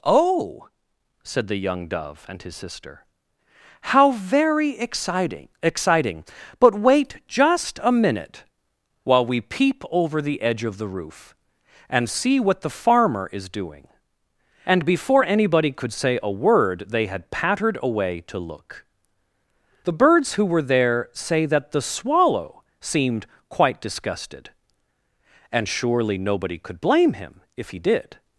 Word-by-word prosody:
"Oh!" 350 +3 +1 0.5
said 110 - -4
the 105 - -4
young 90 -3 -5
Dove 75 0 -9
and - - -14
his - - -14
sister. - - -15 0.8
"How 275 +1 +6
very 285 +4 0
exciting 185 -7 -4
exciting. 165 - +1 0.3
But 245 -3 +8
wait 260 +7 +2
just 315 +7 +2
a 245 - +3
minute 205 - 0 0.6
while 125 -1 +4
we 120 0 -2
peep 270 - -1
over 165 -3 0
the 145 -1 -4
edge 115 -1 -1
of 110 -3 -6
the 110 - -6
roof 90 -5 -13 0.5
and 120 -2 0
see 265 +2 +1
what 195 -5 0
the - - -7
farmer 230 - +2
is 95 -1 -10
doing." 80 -8 -11 0.8
And 185 -2 +3
before 265 +10 +3
anybody 190 - +2
could 125 -3 -8
say 125 +2 -1
a 105 - -3
word 95 -2 +2
they 110 +1 -1
had 95 -4 -10
pattered 205 +2 -1
away 100 -9 -3
to 95 +3 -10
look. 85 -2 -14 1.0
The 175 - -2
birds 295 - +5
who 210 - +1
were 170 -4 +1
there 125 -3 +1
say 160 +3 -1
that 150 -1 -1
the 145 - -1
Swallow 320 - 0 0.2
seemed 125 - -2 0.2
quite - - +1
disgusted, - - -9 1.0
and - - -1
surely 120 -5 -1
nobody 95 -2 -4
could 85 +2 -15
blame 330 +1 +4
him - - -16
if - - -11
he - - -12
did. - - -2
150 Hz, 140 wpm, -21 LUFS, -, 1.0 s, But